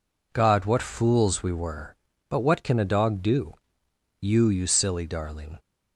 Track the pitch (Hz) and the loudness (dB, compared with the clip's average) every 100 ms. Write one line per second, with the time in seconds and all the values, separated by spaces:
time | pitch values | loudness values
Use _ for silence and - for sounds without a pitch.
0 | _ _ _ - 110 104 98 123 - - | _ _ _ 0 4 4 2 -2 -2 -2
1 | 117 120 104 - 92 82 85 76 73 _ | 2 4 2 0 -4 -4 -6 -8 -14 _
2 | _ _ _ 120 127 - - 120 98 101 | _ _ _ -2 0 0 0 0 2 2
3 | 113 101 98 135 - - _ _ _ _ | 0 0 0 0 -2 -14 _ _ _ _
4 | _ _ 98 113 113 95 90 - 101 87 | _ _ 0 4 4 2 0 0 0 -4
5 | 82 85 76 76 76 80 _ _ _ | -6 -6 -8 -12 -14 -16 _ _ _